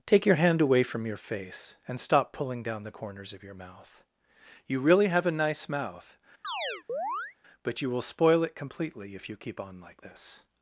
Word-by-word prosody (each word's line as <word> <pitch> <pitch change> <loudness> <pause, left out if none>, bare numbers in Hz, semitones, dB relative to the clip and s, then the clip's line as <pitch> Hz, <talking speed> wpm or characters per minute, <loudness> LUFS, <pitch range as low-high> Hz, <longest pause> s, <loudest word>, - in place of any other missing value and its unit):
"Take 205 -1 +6
your 195 -2 +8
hand 165 0 +5
away 130 -4 +6
from 115 -2 -6
your 110 -2 -5
face, 95 -1 -7
and 125 0 -5
stop 140 -1 +3
pulling 125 -5 -5
down 110 -2 -6
the 110 - -11
corners 100 -2 -11
of 100 - -18
your 100 0 -15
mouth. 95 0 -18 0.6
You 135 0 -2
really 180 +9 +7
have 175 -1 +2
a 175 - +3
nice 155 -1 -1
mouth, 145 -1 -7 1.5
but - - -3
you 135 - -2
will 125 0 -2
spoil 165 +6 +4
it 165 - -4
completely 130 - -8
if 95 - -11
you 110 - -10
keep - - -11
on 95 -2 -11
like 85 -1 -21
this. - - -9
125 Hz, 190 wpm, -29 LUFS, 100-160 Hz, 1.5 s, your